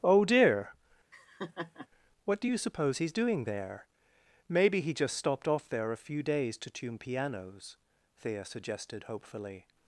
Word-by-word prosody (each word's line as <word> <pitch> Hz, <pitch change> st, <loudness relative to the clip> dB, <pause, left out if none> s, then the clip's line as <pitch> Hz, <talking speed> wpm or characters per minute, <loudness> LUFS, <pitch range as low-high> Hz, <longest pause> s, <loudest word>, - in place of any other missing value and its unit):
"Oh, 195 Hz, +3 st, +8 dB
dear! 230 Hz, -, +7 dB, 1.6 s
What 205 Hz, 0 st, 0 dB
do 245 Hz, -, 0 dB
you 245 Hz, -1 st, +2 dB
suppose 145 Hz, -, -1 dB
he's 165 Hz, 0 st, -1 dB
doing 225 Hz, -, +1 dB
there? 100 Hz, -2 st, -6 dB, 0.6 s
Maybe 190 Hz, +2 st, +5 dB
he 165 Hz, -2 st, -3 dB
just 145 Hz, -4 st, 0 dB
stopped 135 Hz, +2 st, -1 dB
off 150 Hz, -2 st, +1 dB
there 110 Hz, 0 st, -2 dB
a -, -, -6 dB
few 150 Hz, +5 st, -6 dB
days 140 Hz, -7 st, 0 dB
to -, -, -10 dB
tune 120 Hz, -3 st, -8 dB
pianos," 110 Hz, -7 st, -7 dB, 0.4 s
Thea 105 Hz, -3 st, -5 dB
suggested -, -, -8 dB
hopefully. 100 Hz, -4 st, -11 dB
140 Hz, 145 wpm, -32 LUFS, 110-180 Hz, 1.6 s, Oh